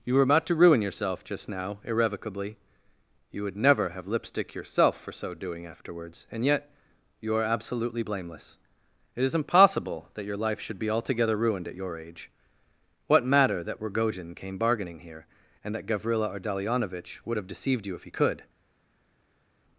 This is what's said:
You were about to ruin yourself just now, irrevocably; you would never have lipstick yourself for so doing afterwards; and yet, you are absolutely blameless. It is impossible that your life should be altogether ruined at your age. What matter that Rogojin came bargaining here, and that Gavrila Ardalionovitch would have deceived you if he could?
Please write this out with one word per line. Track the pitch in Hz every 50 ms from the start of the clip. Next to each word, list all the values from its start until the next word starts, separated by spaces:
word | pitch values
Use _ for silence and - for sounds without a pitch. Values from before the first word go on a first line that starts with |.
| _
You | 127 127
were | 135 135
about | 127 147 160 -
to | - 175
ruin | 156 170 175 151 117
yourself | 104 101 - - 107 95 92 - -
just | - 104 - -
now, | - 101 92 92 98 107 101 -
irrevocably; | - 113 113 117 107 101 95 - 110 95 98 98 104 113 _ _ _ _ _ _ _ _ _ _ _ _ _ _ _
you | - 98 104
would | 101 90
never | 101 113 139 139 107 98 87
have | 87 92 85
lipstick | 92 110 120 - - - 110 101 - -
yourself | 92 82 - - - 165 123 - -
for | - -
so | - - - 95 87
doing | 82 92 90 85 85 85
afterwards; | 85 78 - - - 85 85 85 85 85 - - _
and | 113 113 120
yet, | 139 147 - - - _ _ _ _ _ _ _ _ _ _
you | 110 110 110
are | 110 110
absolutely | 110 113 113 - - 127 120 113 120 110 117
blameless. | 110 107 104 95 90 85 82 76 - - - _ _ _ _ _ _ _ _ _ _ _ _
It | 120 131
is | 131 123
impossible | 117 101 - - 180 196 185 - 117 87 92 87 80 - - _
that | 107 101
your | 104 101
life | 101 110 110 107 -
should | - - 107 90
be | 110 107
altogether | 107 113 - - 123 113 117 110 110
ruined | 104 117 117 104 92 87
at | - -
your | 90 95 92 85 82
age. | 80 85 85 - - - _ _ _ _ _ _ _ _ _ _ _ _ _ _ _
What | _ 147 151 120
matter | 127 139 143 135 120 101 90
that | 85 104 98 -
Rogojin | 107 107 98 110 113 110 98 92 85 82 82
came | - - 95 95
bargaining | 92 113 117 120 107 95 87 85 80
here, | 78 85 80 80 - _ _ _ _ _ _ _ -
and | 107 104
that | 101 87
Gavrila | 101 110 101 98 113 117 113 107 101
Ardalionovitch | 95 101 92 110 98 98 98 107 120 127 113 90 92 87 - - - - _
would | 117 117
have | 110 95 92
deceived | 92 - - 135 131 117 104
you | 101 90
if | 82 -
he | 90
could? | - - 151 117 85 - - _ _ _ _ _ _ _ _ _ _ _ _ _ _ _ _ _ _ _ _ _ _ _ _ _ _